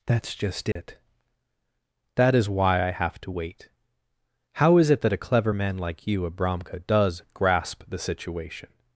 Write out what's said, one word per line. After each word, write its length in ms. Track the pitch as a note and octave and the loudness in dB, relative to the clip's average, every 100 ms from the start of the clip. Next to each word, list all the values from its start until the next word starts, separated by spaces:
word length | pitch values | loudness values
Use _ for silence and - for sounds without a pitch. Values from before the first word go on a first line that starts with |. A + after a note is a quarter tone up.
"That's 300 | - A#2 - | 0 -2 -2
just 320 | - G2+ - - | -6 -6 -4 -6
it. 300 | F#2+ - - _ _ _ _ _ _ _ _ _ _ _ | -6 -10 -20 _ _ _ _ _ _ _ _ _ _ _
That 200 | - B2+ | 2 4
is 140 | B2+ G2+ | 4 0
why 380 | F#2+ F#2+ F2+ F2+ | 0 2 2 0
I 40 | |
have 280 | F2 E2+ - | -2 -4 -4
to 100 | - | -10
wait. 400 | E2+ E2 - - _ _ _ _ _ _ _ _ | -8 -8 -12 -20 _ _ _ _ _ _ _ _
How 240 | - D#3 F3 | 2 6 6
is 120 | D3+ | 6
it 120 | C#3 | 4
that 100 | A2 | 2
a 60 | G2 | -2
clever 360 | - A#2+ A2 | 0 0 2
man 260 | G2+ G2+ F#2+ | -2 -2 -2
like 280 | F2 E2+ - | -6 -6 -4
you, 220 | G2+ F2 | -2 -2
Abramka, 580 | F2 F#2 F2+ F2 E2+ - | -2 -2 -2 -8 -14 0
does 360 | G#2+ G2+ F2 _ | 2 2 -2 _
grasp 500 | - F#2+ F2+ - - - | 0 2 2 -2 -16 -12
the 120 | F2+ | -8
situation?" 680 | - E2 - E2+ D#2+ - - _ _ | -6 -6 -8 -10 -10 -14 -20 _ _